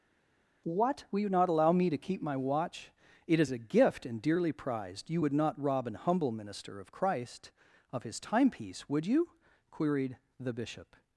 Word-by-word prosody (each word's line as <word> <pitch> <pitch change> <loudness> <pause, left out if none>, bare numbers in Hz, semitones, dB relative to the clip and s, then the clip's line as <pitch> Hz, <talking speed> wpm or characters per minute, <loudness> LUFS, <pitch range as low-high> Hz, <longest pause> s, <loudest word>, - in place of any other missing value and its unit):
"What! 225 +11 0
Will 200 - -1
you 205 0 0
not 180 -2 +4
allow 160 +1 +6
me 180 0 +4
to 140 - -1
keep 190 0 -5
my 145 -3 -2
watch. 145 +6 -2 0.4
It 165 -2 +4
is 155 -5 +4
a 125 - -4
gift 180 - +4
and 115 -4 -8
dearly 165 +1 +2
prized. 105 - -7
You 170 +1 0
would 150 -3 +1
not 150 -1 +1
rob 135 -3 0
an 105 - -9
humble 175 -7 +1
minister 100 -2 -10
of 95 - -17
Christ 185 -11 -3 0.4
of - - -7
his - - -7
timepiece, 215 - +1
would 150 +3 0
you?" 320 - +2 0.4
queried 135 -5 -1 0.2
the 125 -1 -5
Bishop. 115 -2 -10
150 Hz, 185 wpm, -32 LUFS, 125-180 Hz, 0.4 s, allow